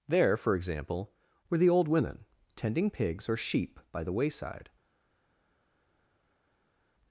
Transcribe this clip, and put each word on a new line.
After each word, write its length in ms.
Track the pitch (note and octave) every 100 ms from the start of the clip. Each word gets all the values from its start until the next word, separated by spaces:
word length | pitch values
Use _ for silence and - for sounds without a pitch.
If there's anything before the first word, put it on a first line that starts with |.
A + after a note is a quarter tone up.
| -
There, 280 | F3 A#2+
for 200 | G#2+ -
example, 560 | F#2 F2 D#2 D2+ F2 G#2 _ _ _ _
were 80 | E3
the 120 | F3+
old 180 | F3+ D#3+
women, 380 | D#3+ E2+ - - _ _
tending 340 | - A2 B2+ G3+
pigs 420 | - G2 F2+ -
or 80 | A2+
sheep 440 | - B2+ F2 - _
by 120 | E2
the 80 | E2
wayside. 580 | F#2+ D3 - - - - _ _ _ _ _ _ _ _ _ _ _ _ _ _ _ _ _ _ _ _ _ _ _ _